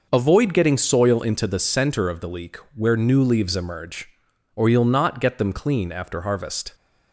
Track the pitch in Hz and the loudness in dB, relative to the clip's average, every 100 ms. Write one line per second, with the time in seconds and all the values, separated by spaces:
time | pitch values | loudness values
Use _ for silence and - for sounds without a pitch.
0 | _ 127 127 190 240 170 156 135 - 127 | _ 0 4 4 4 2 2 2 2 4
1 | 123 117 120 107 107 92 - - 139 127 | 4 4 0 -2 -2 -2 -2 -2 -2 -2
2 | 90 82 85 87 85 - - 110 113 113 | -4 -4 -10 -10 -12 -18 -20 -4 0 2
3 | 113 135 127 113 95 95 87 85 85 - | 2 2 4 2 0 -4 -6 -10 -14 -16
4 | - _ _ _ _ - 113 120 120 131 | -18 _ _ _ _ 0 2 4 4 2
5 | 165 127 127 - 101 95 147 135 87 87 | 0 -2 -4 -2 -4 -2 -4 -4 -4 -8
6 | 90 87 95 98 78 - - _ _ _ | -8 -8 -6 -6 -6 -10 -12 _ _ _
7 | _ | _